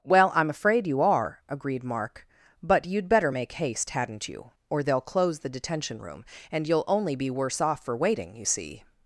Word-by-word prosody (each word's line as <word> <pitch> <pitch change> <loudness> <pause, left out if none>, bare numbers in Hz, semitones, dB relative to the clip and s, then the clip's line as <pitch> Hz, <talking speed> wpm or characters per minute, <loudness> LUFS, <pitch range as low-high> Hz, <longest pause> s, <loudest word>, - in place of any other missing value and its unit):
'Well, 190 0 +7
I'm 160 -1 +4
afraid 210 +7 +2
you 140 -1 0
are,' 200 -2 +2
agreed 135 -2 -5
Mark, 115 -4 -6 0.4
'but 180 0 +4
you'd 195 +1 -3
better 215 -10 +5
make 125 -3 -5
haste, 145 -9 -3
hadn't 110 -3 -4
you? - - -14 0.2
or 150 -1 0
they'll 135 -3 +2
close 180 -2 0
the 135 - -7
Detention 130 -2 -5
Room, - - -14 0.2
and 155 0 -3
you'll 160 -2 +3
only 195 -7 +1
be 135 0 -3
worse 130 +2 -2
off 155 -1 0
for 120 -4 -4
waiting, 220 - -1
you - - -14
see.' - - -1
150 Hz, 200 wpm, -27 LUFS, 130-180 Hz, 0.4 s, Well